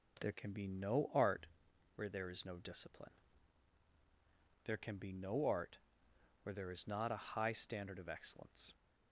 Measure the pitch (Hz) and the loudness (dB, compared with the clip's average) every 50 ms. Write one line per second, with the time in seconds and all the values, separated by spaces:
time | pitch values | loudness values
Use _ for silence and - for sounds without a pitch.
0 | _ _ _ - - 107 101 - - 104 98 104 101 95 95 95 98 101 113 143 | _ _ _ -2 -2 -2 -2 -2 -6 -4 -2 -2 -2 -2 -2 0 2 4 4 4
1 | - - - 147 123 101 92 - - - - - - - - - - - - - | 2 4 6 6 8 8 6 2 -4 -14 -18 -20 -20 -20 -20 -20 -20 -18 -6 -4
2 | 104 101 98 98 92 90 92 - - 95 90 87 - - 85 - - - - - | -4 -2 0 -2 -2 -2 -4 -4 -4 -4 -6 -6 -6 -6 -6 -6 -6 -8 -12 -12
3 | - - - - - - - - - - _ - _ _ _ _ - _ - - | -14 -14 -14 -20 -20 -20 -20 -20 -20 -20 _ -20 _ _ _ _ -20 _ -20 -20
4 | - - - _ _ - - - - - - _ _ - 110 104 - - 104 92 | -20 -20 -20 _ _ -20 -20 -20 -20 -20 -20 _ _ -2 -2 0 0 -4 -4 -2
5 | 104 98 95 95 92 95 107 139 151 131 104 87 85 - - - - _ _ _ | -4 -4 -4 -4 -2 0 2 4 4 4 4 4 2 -2 -8 -20 -20 _ _ _
6 | - - - - - - _ _ - 107 98 98 95 90 92 87 - - 104 104 | -20 -20 -20 -20 -20 -20 _ _ -6 -6 -4 -2 -4 -2 -2 -4 -2 0 0 2
7 | 113 117 113 104 - - - 117 110 113 113 - - - 117 104 101 92 92 92 | 2 2 0 -2 -4 -2 0 4 4 4 4 2 -2 -2 -2 -2 -2 -4 -6 -6
8 | 87 82 78 - - - - - - - _ - - - - _ _ _ _ _ | -4 -4 -4 -4 -4 -6 -6 -8 -12 -12 _ -10 -12 -12 -12 _ _ _ _ _
9 | _ _ | _ _